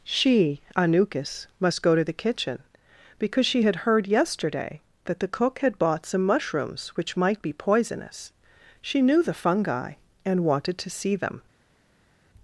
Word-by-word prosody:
She, 180 - +3
Anukis, 170 -5 +1
must 180 -3 +1
go 165 -2 +5
to 165 - +3
the 165 - -5
kitchen, 230 +8 -3 0.6
because 220 +4 +1
she 245 -1 +3
had 210 -2 +2
heard 220 -3 +3
yesterday 165 - -1 0.3
that 175 - -4
the 195 - -1
cook 240 +7 -1
had 255 -8 0
bought 160 -1 +1
some 190 -1 -1
mushrooms, 210 +10 -1
which 175 +1 -5
might 195 +4 +1
be 155 -3 -5
poisonous; 210 +8 -2 0.5
she 280 - -1
knew 300 +7 +6
the - - -3
fungi 170 -9 -1 0.3
and 185 -3 0
wanted 150 +5 0
to 185 - -7
see 200 +2 -2
them. 165 - -6
190 Hz, 155 wpm, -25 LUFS, 165-220 Hz, 0.6 s, knew